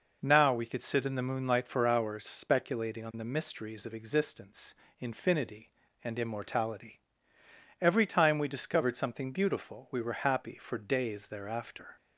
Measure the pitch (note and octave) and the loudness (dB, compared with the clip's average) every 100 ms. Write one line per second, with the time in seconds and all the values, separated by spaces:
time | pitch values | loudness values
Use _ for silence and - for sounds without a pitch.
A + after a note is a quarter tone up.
0 | _ _ C3+ D3+ C#3+ A#2+ A2+ B2 - C#3 | _ _ 4 6 6 2 -2 -4 0 0
1 | C3+ C3+ B2+ C3 B2+ B2 B2 C3 A#2+ A#2+ | 0 -2 -2 -2 2 2 2 2 4 4
2 | A2 G#2 - - - C3 - A#2+ A2+ A2 | 2 -4 -6 -8 0 0 2 -4 -4 -6
3 | A2+ A2+ A2+ C#3+ - - A2 A2 A#2 A2 | -8 -8 -4 -2 -4 -6 -10 -8 -8 -8
4 | G#2+ D3 D3+ - G2 - - - - _ | 0 0 0 -6 -10 -8 -8 -10 -20 _
5 | B2 A2+ - E3+ A#2+ G#2+ - _ _ _ | -10 -2 2 2 0 -10 -20 _ _ _
6 | A#2+ A2+ A#2 G#2+ G2+ A#2+ A2+ G#2+ A2+ - | -6 -4 -4 -4 -2 0 0 -4 -14 -20
7 | _ _ _ _ - - - _ F3 G3+ | _ _ _ _ -20 -20 -20 _ 4 4
8 | G#3+ - D#3 D3+ D3 C3+ - E3 B2 A#2+ | 4 6 6 4 0 -4 0 2 2 0
9 | B2+ A#2 C3 C3 G3 A#2+ - G#2+ C#3 B2+ | -4 -4 -6 0 0 0 -6 -16 -6 -4
10 | A#2 G#2+ C#3 C3 - - - A#2+ G2+ C3 | -2 0 0 0 -4 -14 -6 -8 0 0
11 | B2 G#2 - G#2 G2+ A#2 - - - - | 0 -4 -8 -8 -4 -6 -6 -16 -18 -20
12 | _ | _